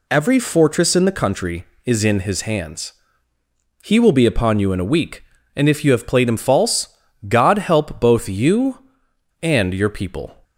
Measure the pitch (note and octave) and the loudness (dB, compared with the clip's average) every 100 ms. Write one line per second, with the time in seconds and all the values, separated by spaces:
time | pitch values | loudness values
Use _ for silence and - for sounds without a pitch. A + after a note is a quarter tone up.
0 | _ C#3 D3+ B3+ - E3 D#3 - E3+ F3+ | _ -2 2 0 0 2 2 2 0 2
1 | F#3+ F#3+ G#2 F#2+ F2+ E2+ - _ - A2+ | 0 0 -4 -2 -6 -8 -12 _ -4 0
2 | G#2+ G#2 F#2 F#2+ - G#2 D#2+ D#2 - _ | 2 0 -2 -6 -6 -6 -8 -12 -16 _
3 | _ _ _ _ _ _ _ _ - G#3+ | _ _ _ _ _ _ _ _ -2 2
4 | A#3+ C3+ A2+ - A2+ G#2+ G2 F#2 F#2 E3 | 4 4 2 2 0 0 0 -2 -2 -2
5 | - - _ _ _ - C#3+ D3 D3 A#2+ | -4 -12 _ _ _ -2 0 2 0 0
6 | - B2+ A#2+ A2 - C#3+ A#3 - - _ | 0 0 0 -2 0 2 2 -4 -8 _
7 | _ _ G2+ A#2 C#3+ G#3 F3+ D#3 D3+ - | _ _ -2 2 2 0 2 0 0 0
8 | A#2 A#2 - G2 C3+ G#3+ C4+ B3+ _ _ | 2 2 0 -2 0 2 -2 -6 _ _
9 | _ _ _ _ E3 C#3 F#2 F#2+ G#2 - | _ _ _ _ -2 0 0 -2 -2 -4
10 | F#2 C#2+ C#2 - _ | -10 -8 -12 -18 _